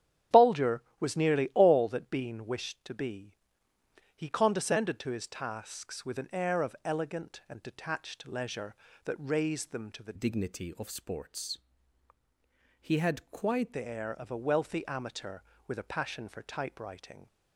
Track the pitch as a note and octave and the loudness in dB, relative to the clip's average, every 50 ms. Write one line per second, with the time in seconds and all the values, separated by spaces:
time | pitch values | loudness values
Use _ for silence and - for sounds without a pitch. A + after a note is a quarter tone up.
0 | _ _ _ _ _ _ - A#3 A#3+ B3 G3+ D3 C3+ A#2+ A#2 A#2+ _ _ _ _ | _ _ _ _ _ _ 10 10 10 10 6 2 2 0 0 -2 _ _ _ _
1 | - C#3 - D#3+ D#3 D#3+ D3+ C#3 C3+ - _ - G3 F3+ D#3 C3 A#2 A2 B2 - | -4 -2 0 2 4 4 4 4 2 2 _ 8 10 10 10 8 4 0 -2 -6
2 | - _ - C3+ B2+ A#2+ A#2 A2 A2 G#2+ B2 A#2 - - - _ _ - A2+ G#2+ | -4 _ -4 -2 -2 -4 -6 -8 -4 -4 -4 -4 -4 -10 -12 _ _ -12 -8 -6
3 | C#3+ B2 G#2 G2 G2 G2+ _ _ _ _ _ _ _ _ _ _ _ _ _ - | -6 -6 -6 -10 -14 -20 _ _ _ _ _ _ _ _ _ _ _ _ _ -20
4 | _ _ _ _ E3 D3 - - A3 A3 G3+ F#3 - - - G#3+ A3+ - C#3+ - | _ _ _ _ -8 -6 2 4 4 4 4 2 2 2 2 2 2 0 -4 -4
5 | - C3+ A#2+ A#2 - - - - C#3 A#2 A2 A2 G#2 - - - - - - - | -4 -6 -6 -6 -6 -10 -10 -8 -6 -6 -6 -8 -10 -12 -14 -14 -12 -12 -14 -10
6 | - C3 A#2+ C3+ C3 - - F#3 F3+ F3+ F3+ F3 D3+ B2+ - - _ E3+ D#3 D#3 | -8 -6 -6 -6 -6 -6 -4 -2 0 2 2 2 0 -2 -4 -8 _ -4 -2 -2
7 | D#3+ D3+ F3 E3 E3+ - - - _ - - A2 - B2 _ - - D#3+ D#3+ - | -2 -4 -6 -8 -8 -10 -16 -20 _ -16 -16 -12 -12 -14 _ -12 -6 -6 -6 -6
8 | - - - _ - C3+ B2+ B2 B2+ A2+ - A2+ G#2 G#2 - _ - - - - | -6 -14 -16 _ -14 -8 -6 -6 -6 -4 -6 -8 -8 -10 -12 _ -20 -20 -20 -10
9 | _ - - - D3 C3+ D3+ D#3 D#3 D#3+ D#3 C#3 - _ - A#2+ A2 G#2+ - - | _ -6 -6 -6 -2 -2 0 0 0 0 -2 -4 -6 _ -8 -8 -8 -10 -14 -14
10 | G#2+ A2+ A2 F#2 - A#2 A2 A2 F#2+ F2+ - - F#2 E2+ D#2 - G#2+ - - - | -14 -14 -10 -2 -2 0 0 0 -2 -2 -6 -10 -10 -10 -8 -10 -10 -10 -10 -12
11 | _ - F#2 D2+ C#2+ - - - - - - - _ _ _ _ _ _ _ _ | _ -8 -8 -8 -8 -12 -12 -12 -8 -8 -10 -12 _ _ _ _ _ _ _ _
12 | _ _ _ _ _ _ _ _ _ _ _ _ _ _ _ _ _ - D#3+ D3+ | _ _ _ _ _ _ _ _ _ _ _ _ _ _ _ _ _ 0 2 2
13 | E3+ F3 D3+ - _ _ - - - G#3 A#3+ B3+ A#3+ - - C#3 A#2 A#2+ A#2 A2+ | 2 0 0 -2 _ _ -10 -2 -2 0 2 2 0 -2 -4 -6 -6 -6 -6 -4
14 | A2 A2 A2+ - B2 - B2+ A#2 A#2+ C#3+ D3 D#3 D3+ - - E3 - - C#3 C3 | -4 -6 -6 -8 -8 -6 -6 -2 2 4 4 4 4 2 -4 -4 -4 -4 -6 -6
15 | B2 A#2 - - - G2+ F#2+ F#2+ _ _ _ _ _ - B2+ A2 - _ - D#3+ | -6 -6 -10 -10 -10 -10 -12 -12 _ _ _ _ _ -8 -8 -8 -6 _ -6 -6
16 | D3 - - - A#2 G#2 - A2 - - - D3+ C3+ - _ - A2+ G2+ F#2 F#2 | -4 -4 -6 -10 -10 -12 -12 -14 -14 -10 -6 -6 -6 -6 _ -10 -12 -12 -12 -14
17 | - - - G2 G2 _ _ _ _ _ _ | -16 -18 -18 -20 -20 _ _ _ _ _ _